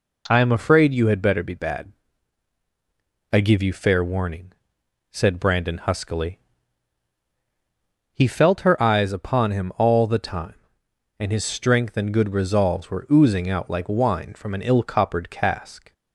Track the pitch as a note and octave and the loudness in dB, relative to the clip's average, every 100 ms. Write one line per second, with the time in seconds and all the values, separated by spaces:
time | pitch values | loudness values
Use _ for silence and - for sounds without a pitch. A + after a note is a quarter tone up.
0 | _ _ - A#2+ B2 A#2 - D#3 D3+ B2+ | _ _ 0 2 2 0 4 4 4 2
1 | A2 G2+ G2+ F#2+ F2 F2 D#2+ C#2+ F2 _ | 2 2 0 0 -4 -8 -6 -8 -12 _
2 | _ _ _ _ _ _ _ _ _ _ | _ _ _ _ _ _ _ _ _ _
3 | _ _ _ G#2+ G2+ G#2 F#2+ F#2 G#2 F2+ | _ _ _ 0 4 2 2 -2 0 2
4 | F2+ F#2 F2+ E2 F#2 _ _ _ _ _ | 0 -4 -4 -8 -16 _ _ _ _ _
5 | _ - G#2+ F2+ G2 F2+ E2+ E2+ - F2+ | _ 0 0 2 0 0 -2 -6 -4 -4
6 | - E2 E2 F#2 _ _ _ _ _ _ | -6 -6 -6 -10 _ _ _ _ _ _
7 | _ _ _ _ _ _ _ _ _ _ | _ _ _ _ _ _ _ _ _ _
8 | _ - C3 - D#3+ G3 F#3 F3 A#2 G#2+ | _ 0 0 4 2 4 2 2 2 2
9 | G2 F#2+ - B2+ A2 G2 F#2 - A2+ A#2 | 0 -4 -2 0 0 -2 -4 0 2 4
10 | A2 A2+ - F#2 D#2+ - _ _ _ _ | 2 -2 -4 -8 -8 -16 _ _ _ _
11 | _ _ G2+ G#2+ - - B2+ B2 A#2 - | _ _ -4 -4 -4 -4 0 0 0 -4
12 | G#2 A2 G#2 G2 F#2 G#2 F#2+ E2+ - F#2+ | -2 0 0 -2 0 0 0 -2 -8 -10
13 | - D3+ C#3 G2 F2+ F#2+ - F2 F2+ G#2 | 2 4 4 2 -2 -4 -4 -6 -4 -2
14 | B2 F2+ D#2 - A2 G2 G#2 B2 - - | 0 -2 -8 -12 -10 -6 0 0 0 -2
15 | G2 F2 E2+ - G2+ E2+ - - _ _ | -2 -4 -8 -4 -4 -4 -12 -20 _ _
16 | _ | _